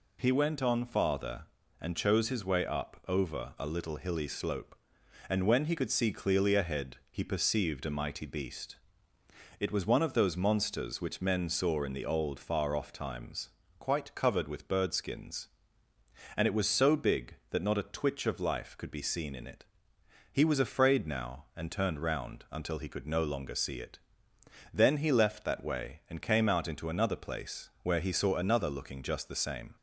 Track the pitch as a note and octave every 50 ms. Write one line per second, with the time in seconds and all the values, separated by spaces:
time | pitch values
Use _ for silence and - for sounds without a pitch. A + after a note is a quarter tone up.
0 | _ _ _ - - B2+ B2+ C#3 D3 D3+ D#3+ - C3 B2 A#2+ A#2 A#2+ A#2 - G#2+
1 | F2+ D#2+ D2 C#2 A#1+ A#1+ A#1 A1 D#2+ - _ _ _ _ _ _ - E2+ E2+ -
2 | - G#2 G#2+ A2+ A2+ A2+ C3 A#2 F#2+ F#2+ F#2 F2+ F2 - D2+ D2 - - - -
3 | - - F#2 G2 F#2+ D#2+ D#2 B1+ A#1+ C2 - - C#2+ D2+ D#2+ F2 - E2 D2+ D2+
4 | - F2+ F2 D#2+ D2+ C#2+ - - - E2 D2 C2 - _ - _ _ _ _ _
5 | _ _ - - - - G2 F#2+ F#2 G2+ A#2 C3+ D3+ D3+ E3+ D#3 C3+ G#2+ - -
6 | A#2 A2 F#2 - - G2 F#2+ F#2+ G2 G2+ G2+ G2+ F2+ E2 D#2 D2 C2+ C2 - -
7 | _ _ _ - F#2+ - G2 F2 - - - A2 F#2+ D#2+ D2 C2+ - D2+ D2 D2
8 | D2 D2 C#2 - - C#2+ C#2 D2+ C2+ B1+ - - - - - _ _ _ _ _
9 | _ _ _ _ _ - - - - - - - G#2 F#2+ G2+ G2+ F2 G2 A#2 C#3+
10 | E3 D3 - A#2+ G#2 F#2+ D#2 F2 F#2 G#2 G#2+ G#2 G2 - - D#2 B1+ A#1 A#1+ -
11 | F2 E2 - - F#2 F#2+ F#2 F2+ F2+ E2 - - F#2 F2 D#2+ D2+ C#2+ C2+ C2+ C#2
12 | B1 - D#2+ D#2+ D#2 D2 C#2 - - - E2 D#2 D2+ D2 D2 D2 C#2+ - - -
13 | D2+ C2+ B1 A#1+ A#1 - - - - - _ _ _ _ _ - - - C#3 D3+
14 | - - _ - - B2+ G#2 F2+ D#2 C#2+ D2 C#2+ - _ F#2+ F#2+ F#2+ F2 - -
15 | - - A#1+ A1 G1+ G1+ - - - _ _ _ _ _ _ _ _ _ _ _
16 | _ _ _ - - - - - G#2+ A2 G2 G#2+ G2 - - - C3 C#3+ D#3 D3
17 | - G#2+ E2+ C2+ A#1+ - - - _ _ - F2 F2 G#2 G#2+ G#2 F#2+ - - -
18 | - C#3 C#3 - - A2+ F2+ F#2 F2+ E2+ D2+ A#1+ - - - - - D2+ - D2+
19 | - - - F2+ D#2+ D2 C2+ B1+ A#1 B1+ - - - _ _ _ _ _ _ _
20 | _ _ - - - _ _ C3+ D3+ D#3+ D3+ C3+ C3 - - - C3 C3 C#3 B2+
21 | F2 D#2 C#2+ B1+ A#1+ A#1+ B1+ D2 - _ _ E2+ E2+ D#2 - - G2 F#2 E2 C#2+
22 | D#2 D#2+ D#2 C#2+ A#1+ A1+ A1+ A#1 - _ - D#2 D2+ - D#2+ D2+ D2+ D2 - D2
23 | C2 D2+ D#2+ E2 D#2+ D2+ C#2+ C2+ C#2 B1+ B1 - - - C#2 B1 A#1+ - - -
24 | _ _ _ _ _ _ _ _ - - - - - - - F#2 A2 B2+ D3+ C#3+
25 | D3+ D#3 C#3 A#2 A2 G#2 - - - D#2+ C#2 - - D2+ C2+ B1+ A#1 A#1+ C#2 -
26 | _ _ E2 D#2+ - - G#2+ A2+ A2 G#2 F#2+ E2+ D#2+ E2+ D#2 - - D#2+ E2 F#2
27 | A2+ G#2+ F#2 - - - B1+ G#1+ G#1+ - - - - - _ _ _ - F2 E2
28 | E2+ F#2+ F2 - - G2 F#2 F2 F2+ G2 A2+ A#2 F#2 D2+ C#2+ C#2 - - C2+ C2+
29 | C2+ - D#2 D2+ - - - - - D2+ C#2 A#1+ A1+ A1 - _